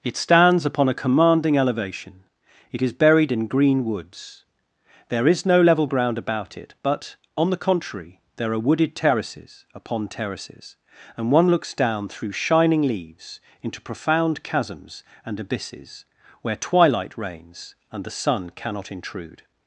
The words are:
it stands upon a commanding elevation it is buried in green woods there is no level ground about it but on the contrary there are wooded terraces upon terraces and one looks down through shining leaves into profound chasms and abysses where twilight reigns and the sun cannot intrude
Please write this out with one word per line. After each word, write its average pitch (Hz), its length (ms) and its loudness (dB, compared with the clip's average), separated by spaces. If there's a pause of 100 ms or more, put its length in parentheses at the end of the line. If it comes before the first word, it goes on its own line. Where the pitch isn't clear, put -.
it 123 140 -4
stands 175 480 4
upon 139 240 2
a 123 60 -2
commanding 156 640 2
elevation 101 680 -4 (480)
it 123 100 -4
is 123 120 0
buried 156 400 4
in 113 140 -2
green 135 360 2
woods 92 600 -8 (640)
there 120 180 2
is 175 180 2
no 180 160 4
level 160 260 4
ground 123 300 0
about 107 380 -6
it - 180 -14 (100)
but - 340 -4 (180)
on 165 140 0
the 180 80 -2
contrary 104 640 -4 (160)
there 113 160 -4
are 110 60 -2
wooded 151 360 0
terraces - 680 -2 (100)
upon 110 320 -6
terraces - 680 -10 (400)
and 117 160 0
one 175 180 6
looks 170 240 -2
down 110 360 -2
through 104 220 -8
shining 160 520 2
leaves 90 560 -6 (240)
into 113 180 -8
profound 160 640 -2
chasms 87 580 -6 (240)
and 107 140 -8
abysses - 680 -10 (380)
where 110 120 -4
twilight 139 640 2
reigns 87 560 -12 (180)
and 104 120 -8
the - 80 -10
sun 98 380 -2
cannot 104 420 -10
intrude 90 500 -12 (240)